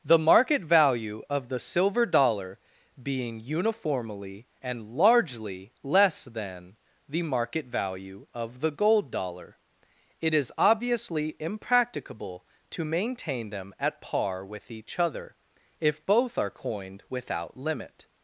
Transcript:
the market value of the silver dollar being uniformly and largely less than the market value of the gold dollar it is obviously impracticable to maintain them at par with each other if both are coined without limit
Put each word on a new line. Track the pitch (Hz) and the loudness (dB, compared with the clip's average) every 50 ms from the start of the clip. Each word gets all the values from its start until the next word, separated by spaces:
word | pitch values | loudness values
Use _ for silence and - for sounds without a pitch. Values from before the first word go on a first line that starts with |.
| _ | _
the | 139 165 160 | 4 4 6
market | 160 156 175 226 254 - 302 247 175 | 6 6 6 6 6 4 0 -2 2
value | 147 170 160 151 139 127 117 110 107 104 110 - - | 4 4 6 6 6 4 0 -2 -4 -6 -8 -6 -4
of | 143 143 127 120 | -4 -4 -4 -4
the | 131 120 | -4 -2
silver | - - - 175 185 202 190 240 240 | 0 2 2 2 2 2 2 0 0
dollar | 190 165 147 135 123 110 101 95 92 98 _ _ _ _ _ _ _ _ 139 | 4 4 4 6 4 2 0 -4 -8 -10 _ _ _ _ _ _ _ _ -8
being | 120 139 135 127 123 117 113 113 | -4 -2 -2 -2 -2 -4 -6 -8
uniformly | 110 127 151 165 190 226 220 - - 156 143 127 113 110 104 101 101 98 98 101 123 _ _ _ | -6 -4 -2 0 0 0 -2 -2 -2 -2 0 0 -2 -4 -6 -8 -8 -8 -10 -12 -14 _ _ _
and | - 127 123 117 107 | -6 -6 -6 -6 -8
largely | 104 117 135 175 220 247 240 196 147 123 113 110 104 95 92 95 113 _ _ - | -8 0 4 6 6 6 6 2 0 -6 -6 -6 -6 -6 -8 -10 -16 _ _ -4
less | 131 151 190 202 185 - - - | 2 4 6 6 4 2 -2 -8
than | 127 113 113 104 95 92 90 90 90 107 _ _ _ _ _ _ | -6 -6 -6 -6 -4 -8 -10 -12 -16 -20 _ _ _ _ _ _
the | - 139 170 | -4 -2 -2
market | 170 156 135 120 120 - - 160 127 | 0 0 0 0 0 0 -2 -6 -4
value | 127 117 113 101 95 95 95 98 95 95 101 - _ _ | -2 -2 -2 -2 -2 -4 -6 -8 -10 -12 -14 -16 _ _
of | 120 117 117 123 127 | -6 -6 -6 -4 -2
the | 139 160 | -4 -4
gold | 147 - 208 214 226 214 175 127 | 0 2 4 4 4 4 2 -2
dollar | 110 104 92 92 87 90 87 90 - _ _ _ _ _ _ _ _ _ _ _ _ _ | -4 -4 -4 -4 -6 -8 -12 -14 -18 _ _ _ _ _ _ _ _ _ _ _ _ _
it | - 160 156 | -2 2 2
is | 151 135 - - | 2 0 0 0
obviously | - 170 202 226 202 233 247 240 226 - - 170 156 151 156 - | 2 4 4 4 4 2 -2 0 -2 -2 -2 -2 -2 -2 -2 -4
impracticable | _ 151 170 208 214 - - 247 247 233 233 - 147 - - 123 107 107 95 90 90 _ _ _ _ _ _ | _ -6 -6 -6 -6 -2 2 2 2 2 0 -6 -8 -8 -8 -10 -8 -8 -8 -8 -10 _ _ _ _ _ _
to | - - 160 | -6 -6 -4
maintain | 151 156 175 208 240 262 - - 165 135 120 113 104 | -2 -2 -2 -2 -2 -6 -6 -6 -4 -4 -4 -4 -6
them | 104 98 95 98 - _ | -8 -8 -8 -10 -8 _
at | 135 151 - _ | -4 -4 -4 _
par | - - - 135 110 98 92 92 98 | -10 -4 -2 0 0 0 -2 -4 -6
with | 98 107 104 - - | -8 -10 -10 -10 -10
each | 113 110 107 - - - | -12 -12 -10 -8 -2 -2
other | 175 165 120 101 85 85 _ _ _ _ _ _ _ _ _ _ | -2 -2 -2 -6 -10 -10 _ _ _ _ _ _ _ _ _ _
if | 165 151 151 - _ | 0 0 0 0 _
both | - 202 233 262 240 - | 2 4 4 4 2 -2
are | 131 104 101 | -2 -2 -2
coined | _ - - 127 110 101 95 95 95 98 _ _ | _ -6 -6 -4 -4 -4 -6 -10 -12 -14 _ _
without | 131 127 - - 92 85 85 - - | -6 -6 -4 -4 -4 -4 -4 -8 -10
limit | 123 135 156 156 120 90 76 _ - - _ _ _ | -8 -4 -4 -4 -4 -6 -12 _ -20 -20 _ _ _